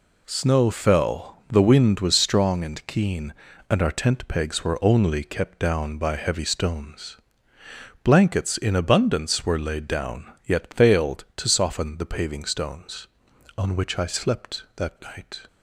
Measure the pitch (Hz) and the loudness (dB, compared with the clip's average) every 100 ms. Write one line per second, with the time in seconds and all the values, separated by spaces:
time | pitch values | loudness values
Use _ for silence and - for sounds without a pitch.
0 | _ _ - - 131 135 120 - - 90 | _ _ -10 -4 2 4 2 2 4 4
1 | 60 71 - - _ 104 101 139 117 98 | 2 -4 -12 -20 _ 4 6 6 6 2
2 | 92 - - 104 98 90 80 76 - 117 | 0 0 2 2 2 0 -6 -10 -8 -4
3 | 104 87 73 - - - _ 98 82 - | -4 -4 -8 -12 -20 -20 _ 0 0 0
4 | 123 127 - 85 78 - 90 82 98 117 | -2 -2 -4 -4 -4 -4 -4 2 4 4
5 | 95 76 71 - 95 _ 85 80 76 76 | 2 0 -6 -6 -8 _ -2 -2 -4 -4
6 | 78 73 - 78 76 - 90 80 73 - | -4 -4 -4 -4 -6 -4 -4 -4 -12 -16
7 | - - _ _ _ _ - - - _ | -20 -20 _ _ _ _ -20 -20 -20 _
8 | - 151 190 - - - 110 95 85 151 | 6 6 6 0 -4 -4 0 0 2 2
9 | 247 80 78 - - 80 76 78 76 78 | 4 -2 -2 -4 -2 -2 -2 -6 -6 -6
10 | 64 64 - - - 85 - - 120 95 | -6 -10 -16 -20 -2 -2 -2 4 6 6
11 | 73 67 - - 120 - 90 - 78 78 | 2 -6 -14 -8 -4 0 -2 -4 -8 -8
12 | 87 - 80 73 71 - 76 71 - - | -8 -4 -6 -6 -8 -8 -8 -10 -16 -18
13 | - _ _ _ - - 98 92 92 - | -18 _ _ _ -16 -6 -4 -2 -4 -4
14 | 87 - - 117 - - - - 87 _ | -4 -4 -2 -4 -6 -14 -14 -8 -8 _
15 | - - - - - _ | -18 -18 -16 -20 -20 _